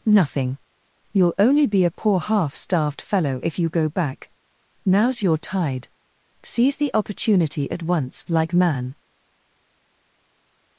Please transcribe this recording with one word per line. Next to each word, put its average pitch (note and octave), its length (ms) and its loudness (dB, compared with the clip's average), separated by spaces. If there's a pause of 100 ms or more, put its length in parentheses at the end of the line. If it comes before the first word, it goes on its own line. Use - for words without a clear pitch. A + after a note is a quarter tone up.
Nothing. C#3 520 2 (560)
You'll F3+ 240 2
only C#4 300 4
be G3 180 2
a E3+ 60 0
poor G3 300 0
half F3 380 -2
starved D3+ 460 -2
fellow D3 440 -2
if E3+ 160 -4
you E3 100 0
go D#3 200 0
back. D#3 420 -6 (540)
Now's G#3+ 380 2
your E3 140 2
tide. D3 520 -4 (540)
Seize B3 340 0
the C#4+ 160 -2
opportunity F#3 800 0
at E3+ 120 -6
once, D#3 460 -2
like D#3+ 240 0
man." C#3+ 420 0 (1800)